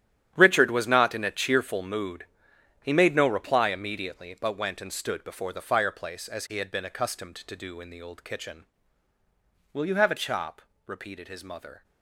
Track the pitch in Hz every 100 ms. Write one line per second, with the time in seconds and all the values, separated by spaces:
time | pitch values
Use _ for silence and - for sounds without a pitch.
0 | _ _ _ - 185 185 120 120 113 127
1 | 120 110 104 - - 131 123 101 92 107
2 | 95 85 - _ _ _ _ _ - 147
3 | 180 151 139 101 - 131 110 95 101 104
4 | 92 82 87 92 110 98 101 90 95 -
5 | - 87 - - 92 92 - 117 101 -
6 | 85 87 - 110 - 104 98 98 92 -
7 | 120 - 90 82 - 92 95 85 87 85
8 | 87 87 - 107 - 78 _ _ _ _
9 | _ _ _ _ _ _ _ 143 160 190
10 | 208 165 - 107 80 - _ _ - 95
11 | 104 92 87 92 92 85 73 69 _ _